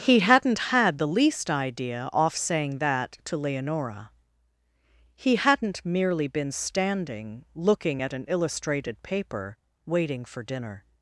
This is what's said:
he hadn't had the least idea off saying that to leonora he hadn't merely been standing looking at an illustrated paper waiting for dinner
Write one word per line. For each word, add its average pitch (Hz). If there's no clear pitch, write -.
he 254
hadn't 240
had 214
the 151
least 247
idea 127
off 160
saying 147
that 135
to 170
leonora 135
he 254
hadn't 226
merely 175
been 143
standing 151
looking 165
at 131
an 131
illustrated 147
paper 110
waiting 151
for 120
dinner 110